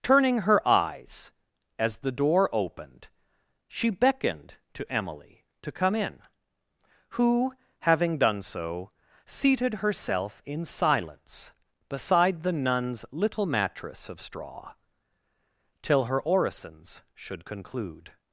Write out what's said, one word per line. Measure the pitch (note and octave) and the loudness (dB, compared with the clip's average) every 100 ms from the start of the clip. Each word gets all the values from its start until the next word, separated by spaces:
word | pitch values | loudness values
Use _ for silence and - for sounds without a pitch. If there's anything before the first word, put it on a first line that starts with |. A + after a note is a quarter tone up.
Turning | - C#4 C4 B3 | 6 6 6 2
her | F3+ G#3 - | 4 4 6
eyes, | G#2+ E2 D3 - - - _ _ _ _ - | 4 4 -6 -14 -16 -16 _ _ _ _ -2
as | A2+ A2 | -2 0
the | C3+ | -6
door | B2 C#3+ F3 G3 | 0 2 4 4
opened, | A2 F2+ - C#2+ B1+ - _ _ _ _ _ _ | 2 -2 -6 -16 -18 -20 _ _ _ _ _ _
she | - A#3 | -2 -2
beckoned | - B3+ C4 A2+ D#2 C#2+ - _ | 4 2 2 -4 -4 -14 -20 _
to | - - | -12 -4
Emily | B2+ F#2+ D2+ D2 - _ _ | -2 -4 -10 -16 -20 _ _
to | - | -12
come | - F#3 | -2 0
in, | G#3+ D3+ C#2+ - _ _ _ _ _ _ _ _ | 0 -4 -8 -20 _ _ _ _ _ _ _ _
who, | - A#3+ A#3+ B3+ - _ _ | 2 4 4 0 -6 _ _
having | - D#3+ E3+ D#3 | 2 4 2 2
done | A#2+ G2+ | 2 2
so, | - F2+ E2 F2 F#2+ _ _ _ | -6 -6 -6 -6 -8 _ _ _
seated | - - C#4 C4+ B3 | -14 0 0 2 0
herself | G3+ G#3 G3 - F#2+ G2+ - | -2 -4 -4 -2 -2 -2 -8
in | - D3 | -10 -8
silence | E3 - E3 C3+ E2 D2 - - - _ _ _ _ | -6 0 2 2 0 -12 -16 -16 -16 _ _ _ _
beside | C#3 - F3 F3+ E3+ | -8 2 4 4 2
the | F3 | -2
nun's | E3 C3 B2+ B2 A#2 - | 0 0 0 -2 -6 -8
little | D3+ G#3+ - | -2 -2 0
mattress | F#3 A#2 G2 - D#2 - - | 0 0 -2 -4 -12 -12 -12
of | E2+ | -12
straw, | - F2 C#2+ C2 - - _ _ _ _ _ _ _ _ _ _ | -10 -10 -10 -12 -16 -20 _ _ _ _ _ _ _ _ _ _
till | - C#3 | 2 2
her | A#2+ C3+ | 2 -2
orisons | D#3 F#3 A#2 - E2+ D#2+ D#2+ - _ | 0 0 0 -4 -12 -14 -16 -18 _
should | - - F2+ | -20 -12 -10
conclude. | - G2+ F#2 C3 G2 D#2+ E2+ _ _ | -8 -12 -8 -6 -6 -8 -18 _ _